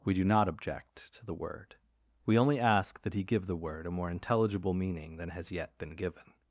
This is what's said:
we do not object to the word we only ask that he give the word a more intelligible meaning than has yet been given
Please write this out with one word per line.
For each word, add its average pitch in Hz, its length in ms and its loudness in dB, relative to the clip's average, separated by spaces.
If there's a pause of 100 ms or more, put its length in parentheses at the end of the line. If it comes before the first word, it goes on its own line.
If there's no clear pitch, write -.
we 98 100 2
do 92 100 2
not 104 240 6
object - 640 -8
to - 120 -20
the 87 80 -6
word 80 420 -10 (500)
we 113 120 6
only 135 220 4
ask 110 420 2
that 87 140 -4
he 98 80 0
give 95 240 0
the 92 80 0
word 80 300 -8
a 87 60 -2
more 87 180 -2
intelligible 98 640 0
meaning 85 440 -4
than 85 120 -6
has 87 220 -10
yet 82 260 -8
been 78 180 -10
given 90 380 -6 (160)